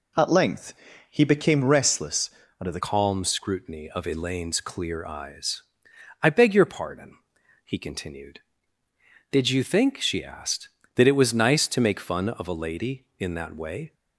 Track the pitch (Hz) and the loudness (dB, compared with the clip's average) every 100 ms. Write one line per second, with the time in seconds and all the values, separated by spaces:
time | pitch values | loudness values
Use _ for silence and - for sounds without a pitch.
0 | _ - 151 175 131 - - - - - | _ 0 4 4 2 -2 -12 -20 -20 -20
1 | _ - 147 147 - 147 131 147 123 - | _ 0 2 4 2 2 4 2 2 -2
2 | 76 - - _ _ _ 92 85 - 104 | -4 -4 -6 _ _ _ -8 -6 -2 0
3 | 101 95 92 - - 95 - 78 78 90 | 2 0 -2 -4 -4 -6 -6 -14 -8 -8
4 | 85 80 87 90 85 - - - 85 82 | -6 -6 -4 -6 -6 -6 -8 -8 -6 -6
5 | 85 76 71 73 - - _ _ _ - | -8 -12 -12 -8 -8 -8 _ _ _ -20
6 | - - 160 151 240 202 170 - 78 69 | -20 0 2 4 4 6 4 0 -10 -10
7 | - _ _ _ _ _ _ 95 78 71 | -18 _ _ _ _ _ _ -8 -6 -10
8 | 80 69 69 - _ _ _ _ _ _ | -12 -14 -18 -20 _ _ _ _ _ _
9 | _ _ _ 139 123 131 127 185 269 - | _ _ _ 0 2 0 2 2 2 0
10 | - 87 69 65 - - - _ _ - | -4 -4 -8 -12 -6 -8 -8 _ _ 6
11 | 127 139 123 117 113 151 - - 113 98 | 6 6 4 4 4 4 0 2 2 0
12 | - 87 98 - 90 82 82 82 123 135 | -2 -2 -2 -4 -6 -4 -6 -4 -6 -8
13 | _ _ 95 82 80 78 78 98 156 _ | _ _ -6 -6 -8 -10 -10 -10 -12 _
14 | _ | _